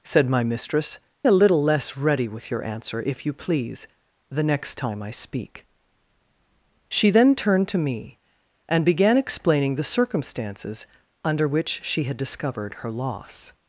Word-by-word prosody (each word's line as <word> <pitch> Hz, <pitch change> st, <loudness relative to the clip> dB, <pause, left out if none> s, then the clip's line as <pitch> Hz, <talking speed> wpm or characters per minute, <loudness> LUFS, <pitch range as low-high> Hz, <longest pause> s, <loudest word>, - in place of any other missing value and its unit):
said 135 Hz, -4 st, +3 dB
my 130 Hz, -2 st, +2 dB
mistress, 115 Hz, +6 st, -2 dB, 0.3 s
a 255 Hz, -, +7 dB
little 190 Hz, -5 st, +6 dB
less 150 Hz, -2 st, +1 dB
ready 140 Hz, -4 st, +1 dB
with 110 Hz, +2 st, -12 dB
your 120 Hz, -4 st, -4 dB
answer, 110 Hz, +1 st, -6 dB
if 130 Hz, +2 st, -5 dB
you 150 Hz, -, -2 dB
please, 145 Hz, -4 st, -4 dB, 0.4 s
the 150 Hz, +3 st, -2 dB
next 150 Hz, -2 st, -1 dB
time 110 Hz, -6 st, -5 dB
I 105 Hz, -, -9 dB
speak." 120 Hz, -, -7 dB, 1.2 s
She 210 Hz, -, +4 dB
then 245 Hz, +6 st, +7 dB
turned 195 Hz, -6 st, +2 dB
to 200 Hz, -, 0 dB
me, 135 Hz, -9 st, -4 dB, 0.5 s
and 165 Hz, 0 st, +2 dB
began 195 Hz, +7 st, +5 dB
explaining 150 Hz, -, +2 dB
the 155 Hz, -, -2 dB
circumstances 120 Hz, -, -2 dB, 0.4 s
under 155 Hz, -1 st, +1 dB
which 155 Hz, +3 st, -1 dB
she 155 Hz, -, -1 dB
had 140 Hz, +2 st, -5 dB
discovered 130 Hz, -6 st, -4 dB
her 115 Hz, -, -8 dB
loss. 125 Hz, 0 st, -7 dB
145 Hz, 155 wpm, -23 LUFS, 120-165 Hz, 1.2 s, a